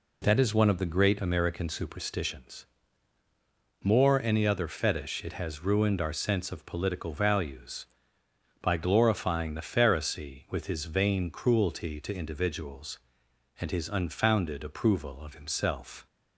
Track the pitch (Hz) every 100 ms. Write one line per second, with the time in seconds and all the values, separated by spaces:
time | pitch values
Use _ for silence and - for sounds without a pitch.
0 | _ _ - 110 120 107 107 90 90 82
1 | 98 101 90 87 87 85 82 - 78 -
2 | - - 80 73 - - - _ _ _
3 | _ _ _ _ _ _ _ _ 98 113
4 | 139 135 113 107 107 98 82 - 110 80
5 | 69 - 90 - 85 73 90 104 107 95
6 | 80 85 - 98 - 85 - 85 92 87
7 | 85 78 104 101 76 65 67 - - _
8 | _ _ _ _ _ _ 90 87 87 104
9 | 117 101 92 82 80 78 - - 117 85
10 | 78 - 73 67 - 82 - 82 82 87
11 | 101 98 87 - 127 117 95 - 82 76
12 | - 95 78 76 90 78 73 69 71 -
13 | _ _ _ _ _ - 85 90 78 101
14 | 87 - 110 110 82 71 76 - 110 92
15 | 73 67 76 - 73 - 92 69 - -
16 | - _ _